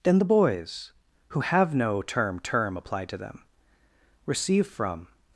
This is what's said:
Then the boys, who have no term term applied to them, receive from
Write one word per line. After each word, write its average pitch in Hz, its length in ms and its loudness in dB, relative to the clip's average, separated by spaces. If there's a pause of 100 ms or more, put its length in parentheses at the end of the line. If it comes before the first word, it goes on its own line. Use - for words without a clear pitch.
Then 180 160 6
the 196 60 4
boys, 165 640 2 (380)
who 147 120 -2
have 170 340 2
no 110 260 2
term 98 380 -4
term 107 360 -2
applied 95 340 -8
to 101 80 -10
them, 101 260 -14 (800)
receive 190 420 0
from 87 400 -8 (280)